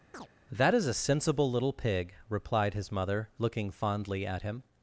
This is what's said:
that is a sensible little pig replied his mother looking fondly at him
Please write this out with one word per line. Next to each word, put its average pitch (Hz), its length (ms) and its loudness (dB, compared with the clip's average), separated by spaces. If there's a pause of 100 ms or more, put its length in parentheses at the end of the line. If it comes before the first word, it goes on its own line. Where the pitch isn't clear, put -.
(520)
that 139 220 4
is 220 140 4
a 113 80 0
sensible 143 560 2
little 123 240 0
pig 90 400 -2 (160)
replied 104 420 0
his 101 180 -6
mother 101 460 -2
looking 110 340 -2
fondly 98 540 -2
at 92 160 -4
him 110 220 -6 (200)